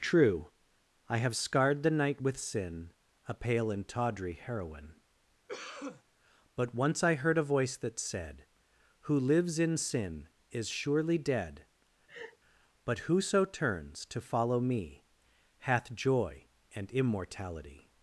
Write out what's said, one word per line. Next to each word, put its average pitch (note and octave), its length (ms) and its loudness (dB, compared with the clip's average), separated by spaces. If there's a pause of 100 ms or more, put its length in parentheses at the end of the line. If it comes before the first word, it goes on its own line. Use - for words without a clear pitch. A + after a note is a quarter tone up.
True, G#2+ 460 6 (600)
I A#2 100 0
have A#2 180 0
scarred C#3+ 480 2
the D#3+ 80 6
night C#3+ 320 2
with C3 180 0
sin, E2+ 540 -6 (340)
A A#2 60 -6
pale A2+ 400 0
and G2+ 140 -4
tawdry G2+ 480 -2
heroine; D#2 600 -8 (1600)
But B2 180 -2
once C#3 260 0
I E3+ 140 4
heard D#3 220 2
a C#3+ 160 2
voice C3 240 2
that - 220 -6
said D#2 460 -8 (580)
'Who D3 160 2
lives D#3 380 4
in E3 220 2
sin E2+ 500 -4 (220)
is A2+ 160 -4
surely D#3+ 500 0
dead, A2+ 480 -2 (1200)
But - 260 -4
whoso F#3+ 340 4
turns F#2 600 -4
to - 160 -8
follow B2 380 0
me A#2 440 -2 (540)
Hath B2 380 0
joy A#2+ 500 0 (300)
and G2 160 -8
immortality.'" F#2 1000 -4 (120)